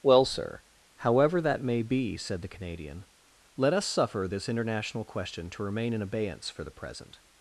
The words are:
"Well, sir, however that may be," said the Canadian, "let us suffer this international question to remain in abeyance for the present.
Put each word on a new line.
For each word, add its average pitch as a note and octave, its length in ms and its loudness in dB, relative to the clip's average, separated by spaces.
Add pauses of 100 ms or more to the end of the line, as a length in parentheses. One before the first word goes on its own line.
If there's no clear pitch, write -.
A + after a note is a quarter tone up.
"Well, C3 220 10
sir, - 380 -6 (340)
however C#3+ 440 4
that D3+ 220 0
may A#2+ 200 0
be," A#2 340 0
said F#2 240 -6
the F#2+ 60 -10
Canadian, E2+ 580 -10 (500)
"let C3+ 160 4
us F#3+ 140 2
suffer G#2+ 460 0
this G2 200 -4
international A2+ 580 -2
question F2+ 440 -8
to - 140 -10
remain A2+ 320 -2
in G#2+ 80 -2
abeyance G2+ 480 -4
for - 120 -12
the - 140 -12
present. - 440 -16 (200)